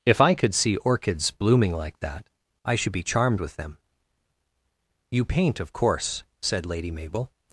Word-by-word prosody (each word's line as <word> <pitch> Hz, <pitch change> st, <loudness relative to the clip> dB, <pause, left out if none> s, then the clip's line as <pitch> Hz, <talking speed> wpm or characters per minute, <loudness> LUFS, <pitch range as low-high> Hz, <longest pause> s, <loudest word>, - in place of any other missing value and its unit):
If 120 Hz, -2 st, +6 dB
I 180 Hz, -, +8 dB
could 110 Hz, -, +1 dB
see 105 Hz, -2 st, +3 dB
orchids 105 Hz, -11 st, 0 dB
blooming 110 Hz, -3 st, +4 dB
like 80 Hz, -1 st, -7 dB
that -, -, -8 dB, 0.4 s
I 120 Hz, -, +1 dB
should 110 Hz, -2 st, -1 dB
be 90 Hz, -2 st, -3 dB
charmed 115 Hz, 0 st, +2 dB
with -, -, -8 dB
them." 75 Hz, 0 st, -11 dB, 1.3 s
"You 125 Hz, 0 st, +1 dB
paint 160 Hz, -, +1 dB
of 80 Hz, -5 st, -8 dB
course," -, -, 0 dB, 0.2 s
said 90 Hz, -2 st, -1 dB
Lady 85 Hz, 0 st, -6 dB
Mabel. 80 Hz, -, -7 dB
100 Hz, 170 wpm, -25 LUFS, 85-120 Hz, 1.3 s, I